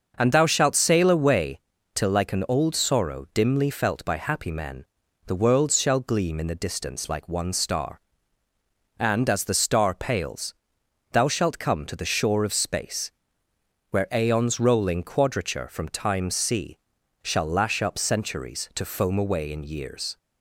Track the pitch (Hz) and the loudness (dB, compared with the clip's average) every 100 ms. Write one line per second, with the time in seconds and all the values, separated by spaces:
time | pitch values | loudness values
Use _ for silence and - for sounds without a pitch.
0 | _ - 123 156 160 - 147 - - 170 | _ 0 4 6 4 4 4 4 4 6
1 | 180 170 143 113 71 67 _ _ _ - | 6 4 4 4 0 -8 _ _ _ -2
2 | 101 101 98 98 95 127 160 - - 131 | 2 2 2 -2 0 0 0 -2 0 0
3 | 82 67 69 - 113 139 139 - 107 80 | 0 -6 -4 0 2 4 0 0 -2 -2
4 | - 80 - 151 - 80 73 67 - _ | -4 -4 -4 -4 -4 -6 -8 -10 -16 _
5 | _ _ - 92 113 131 151 - - 135 | _ _ -6 2 4 4 4 2 2 0
6 | 127 110 87 78 82 85 - - 69 67 | 0 0 0 -2 -4 -4 -6 -6 -8 -8
7 | - 76 - 85 87 92 - 85 65 - | -6 -6 -4 -4 -2 -2 -2 -2 -4 -10
8 | _ _ _ _ _ _ _ _ _ _ | _ _ _ _ _ _ _ _ _ _
9 | 113 104 123 98 - 95 - 117 101 87 | 0 2 2 0 0 -2 2 4 2 0
10 | - 117 71 53 - _ _ _ _ _ | -2 -2 -2 -8 -12 _ _ _ _ _
11 | _ 117 139 - 170 - 143 87 76 82 | _ 2 2 2 0 0 -2 -2 -4 -8
12 | 87 - 113 104 104 - - 80 - - | -4 0 2 2 0 -2 -2 -4 -6 -8
13 | - _ _ _ _ _ _ _ _ 101 | -8 _ _ _ _ _ _ _ _ -2
14 | 95 120 113 113 120 117 120 117 95 87 | 0 0 2 2 0 2 4 4 2 -2
15 | - - 139 104 - 67 62 - 80 - | -2 0 0 0 -6 -8 -8 -8 -8 -4
16 | 107 95 92 - - 113 73 - _ _ | -2 -2 -2 -2 -2 -2 -4 -16 _ _
17 | _ _ - 101 78 87 110 - 101 - | _ _ -4 -2 0 0 0 0 -2 -2
18 | - 107 107 76 62 - - - 92 - | -2 -2 -2 -8 -10 -10 -10 -8 -8 -2
19 | 95 98 101 87 76 76 73 76 65 - | 0 0 0 -2 -4 -8 -8 -8 -8 -10
20 | - - _ _ | -10 -10 _ _